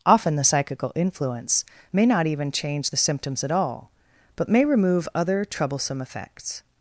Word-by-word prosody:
Often 195 -6 +5
the 145 - -1
psychical 135 -2 +2
influence 140 -9 0 0.3
may 200 +4 +4
not 230 -10 +3
even 145 -2 -3
change 145 -1 -2
the - - -10
symptoms 140 -2 +1
at 140 - -4
all 170 -8 -2 0.5
but - - -3
may 235 +5 +6
remove 185 - +2
other 190 +4 0
troublesome 140 -6 -4
effects. 130 - -10
155 Hz, 160 wpm, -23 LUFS, 140-185 Hz, 0.5 s, may